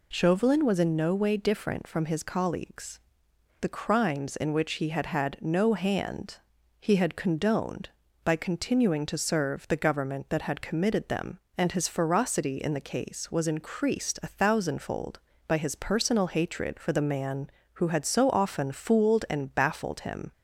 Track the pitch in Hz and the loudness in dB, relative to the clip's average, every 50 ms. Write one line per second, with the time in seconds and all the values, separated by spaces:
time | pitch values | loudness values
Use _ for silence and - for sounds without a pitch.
0 | _ _ - - - 175 185 190 240 254 277 311 311 247 202 170 175 170 160 156 | _ _ -2 4 4 4 6 6 4 4 4 6 4 4 4 4 4 4 4 2
1 | 156 165 185 196 208 208 214 208 - 202 214 - - - - - - - - 165 | 2 2 2 2 2 0 0 2 2 0 0 0 -2 -4 -4 -4 -8 -4 -2 -2
2 | 160 151 165 151 - - - 180 185 180 156 - - - - - - - - - | 0 0 -2 -4 -4 -4 -2 -2 0 0 -2 -4 -6 -10 -14 -16 -14 -14 -16 -18
3 | _ _ _ _ _ _ _ _ _ _ _ _ - 180 - - - - 208 233 | _ _ _ _ _ _ _ _ _ _ _ _ -6 -6 -4 -6 0 2 2 4
4 | 233 180 143 143 143 139 - - 139 156 147 156 160 - - - 165 156 156 160 | 4 2 0 -2 -4 -6 -4 -2 -2 0 2 0 0 0 -2 -2 -2 -2 0 -2
5 | 139 - 175 151 139 139 - - - 160 165 180 214 226 220 175 175 196 202 185 | -4 -2 -2 0 0 -2 -4 -4 -2 0 2 4 4 4 2 2 0 0 0 0
6 | - - - - - - - - _ _ _ _ _ _ _ _ - - 208 185 | -2 -4 -6 -8 -10 -12 -16 -20 _ _ _ _ _ _ _ _ 2 4 4 4
7 | 190 160 - - - 202 160 151 196 214 226 165 90 62 - - 196 - _ _ | 4 0 -2 -2 0 0 0 2 2 2 2 2 0 -4 -8 -10 -14 -16 _ _
8 | _ _ _ _ _ 170 165 160 - 190 170 170 - - 247 254 247 196 160 147 | _ _ _ _ _ 0 0 0 0 -4 -4 -4 -2 0 2 4 4 4 2 0
9 | 147 - - 151 - - 175 156 143 139 139 151 - _ 170 151 - 156 147 147 | -2 -4 -4 -4 -2 0 0 0 0 0 -4 -6 -2 _ -2 2 2 2 2 2
10 | 135 135 139 135 135 _ 160 156 - - 143 - - - - 156 180 220 208 170 | -2 -4 -4 -6 -4 _ -2 -2 -2 -2 -6 -6 -6 -4 -2 0 2 2 2 0
11 | - - - - - - - - _ _ _ - 180 175 - 196 - - - - | -2 -2 -4 -4 -4 -8 -10 -14 _ _ _ 0 0 0 0 -2 -4 -2 0 0
12 | 170 156 170 196 254 - - - 160 143 135 - - 151 151 139 - - - 127 | 2 2 2 2 2 2 -2 -2 -2 -2 -4 -2 -4 -2 -4 -4 -6 -6 -6 -6
13 | - - - - - - - 165 160 165 156 156 - - - - - 277 - - | -6 -6 -10 -12 -10 -4 -2 0 0 0 -2 -2 -6 -10 -6 -2 0 0 0 -2
14 | - - - - - - - - 190 208 220 220 185 165 139 135 - - - - | -4 -6 -6 -8 -10 -14 -2 2 2 4 4 2 2 0 -4 -4 -4 -4 -4 -4
15 | - - - - _ _ _ _ _ - 160 156 156 143 - _ - - 196 226 | -4 -8 -10 -16 _ _ _ _ _ -2 0 0 0 -4 -4 _ -4 -2 -2 0
16 | - - 247 214 185 165 - 170 170 170 - - - 73 76 - - - 151 151 | 2 2 2 2 2 2 0 -2 -2 -2 -4 -6 -6 -6 -6 -4 -4 -2 0 0
17 | 147 147 143 135 135 135 135 139 143 - _ _ _ _ _ - 180 165 170 156 | 0 0 -2 -2 -4 -4 -4 -6 -8 -10 _ _ _ _ _ -2 -2 0 0 -2
18 | - - - 233 262 269 - 196 196 196 - - 139 135 139 - - - 226 220 | -2 0 2 2 4 4 4 2 0 0 -2 -4 -4 -4 -4 -8 0 2 4 4
19 | 214 214 226 220 - - - 147 139 135 _ - 135 151 156 - - - 73 - | 6 4 4 2 2 -2 -2 -2 -2 -2 _ 0 0 0 0 -4 -6 -8 -8 -6
20 | - - 50 50 - - _ _ | -8 -8 -8 -8 -10 -12 _ _